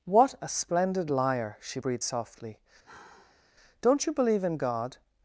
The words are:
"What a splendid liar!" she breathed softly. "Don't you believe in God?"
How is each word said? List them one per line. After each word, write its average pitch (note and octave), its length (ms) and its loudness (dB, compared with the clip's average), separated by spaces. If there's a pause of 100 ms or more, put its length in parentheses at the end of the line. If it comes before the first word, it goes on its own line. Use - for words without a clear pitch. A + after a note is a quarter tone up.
"What A3 360 6
a D3+ 60 -10
splendid F#3 640 -2
liar!" C3 520 0
she - 180 -10
breathed B2+ 300 -4
softly. A2+ 560 -8 (1200)
"Don't C#4 260 2
you D#4+ 60 -4
believe A3+ 320 0
in E3 120 -2
God?" B2 420 -4 (260)